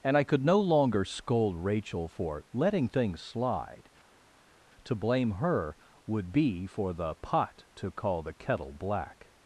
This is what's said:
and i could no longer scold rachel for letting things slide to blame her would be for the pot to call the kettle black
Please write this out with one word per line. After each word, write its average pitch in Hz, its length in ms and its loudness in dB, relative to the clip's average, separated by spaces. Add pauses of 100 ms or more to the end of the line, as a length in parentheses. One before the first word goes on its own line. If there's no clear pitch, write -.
and 139 140 4
i 143 60 6
could 135 200 2
no 196 160 6
longer 139 460 4
scold 110 540 0
rachel 98 480 -2
for 78 460 -6
letting 160 340 0
things 107 340 0
slide 113 680 -6 (960)
to 127 100 -2
blame 110 460 0
her 120 360 0 (300)
would 104 240 -2
be 98 360 0
for 95 280 -2
the 82 220 -4
pot - 520 -2 (100)
to 98 160 -6
call 90 300 -2
the 82 100 -8
kettle 80 400 -4
black 95 560 -6 (160)